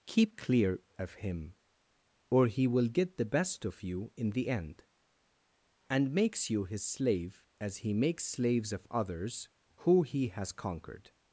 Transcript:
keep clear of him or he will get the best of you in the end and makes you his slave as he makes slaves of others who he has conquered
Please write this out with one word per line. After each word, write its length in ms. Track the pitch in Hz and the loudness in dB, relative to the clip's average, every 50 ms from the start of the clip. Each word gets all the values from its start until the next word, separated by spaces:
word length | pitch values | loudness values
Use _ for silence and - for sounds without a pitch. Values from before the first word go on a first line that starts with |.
| _ | _
keep 320 | - - 220 226 214 _ | 0 4 4 4 4 _
clear 440 | - - - 127 120 104 95 92 - _ _ _ | -8 0 2 4 4 6 4 2 -2 _ _ _
of 180 | - 95 - - | -8 -8 -8 -8
him 400 | - - 98 90 85 78 76 - _ _ _ _ _ _ _ _ _ _ _ _ _ _ _ | -8 -6 -4 -4 -4 -6 -10 -14 _ _ _ _ _ _ _ _ _ _ _ _ _ _ _
or 180 | 123 131 127 | 4 4 4
he 200 | 117 101 131 131 | 4 2 2 0
will 200 | 127 120 127 120 | 2 4 4 2
get 300 | 117 117 - 185 180 _ | 4 2 0 0 0 _
the 80 | - 117 | -4 -2
best 400 | 104 131 147 185 180 - - - | 0 0 0 0 -2 -4 -6 -6
of 180 | 98 - - - | -6 -6 -6 -6
you 280 | 90 90 92 104 - _ | -6 -4 -4 -6 -8 _
in 160 | - 120 107 | -4 -2 -2
the 180 | 101 127 123 117 | 0 0 -2 0
end 340 | 131 101 82 76 73 - _ _ _ _ _ _ _ _ _ _ _ _ _ _ _ _ _ _ _ _ _ _ | -2 -2 -4 -8 -12 -16 _ _ _ _ _ _ _ _ _ _ _ _ _ _ _ _ _ _ _ _ _ _
and 240 | 135 135 139 135 143 | 2 2 2 2 2
makes 360 | 185 220 220 - - - - | 2 2 2 0 -4 -4 -2
you 160 | 113 104 95 | 0 -2 -2
his 200 | 87 107 101 - | -2 -6 -6 -6
slave 640 | - - - 135 127 104 90 85 92 - - _ _ _ _ | -6 -4 0 2 2 2 2 0 -6 -10 -16 _ _ _ _
as 180 | 107 101 95 | -8 -8 -8
he 160 | - - 107 101 | -4 -4 0 0
makes 320 | 107 127 160 170 - - | 2 2 0 0 -2 -6
slaves 480 | - - - 123 120 123 120 110 104 104 | -8 -4 0 0 2 2 2 0 -2 -6
of 140 | 95 - - | -8 -8 -4
others 600 | - 117 107 92 87 82 90 117 - - - - _ _ _ _ _ _ - | -4 -2 -2 -2 -4 -6 -6 -6 -6 -10 -14 -16 _ _ _ _ _ _ 2
who 180 | 170 180 185 | 4 4 4
he 260 | 160 - - 139 131 113 | 4 2 0 -2 -2 -2
has 240 | - 110 98 - | -2 -6 -6 -6
conquered 580 | - - - 101 85 78 - - - - _ - _ _ _ _ | -8 -8 -6 -6 -6 -6 -10 -14 -16 -18 _ -20 _ _ _ _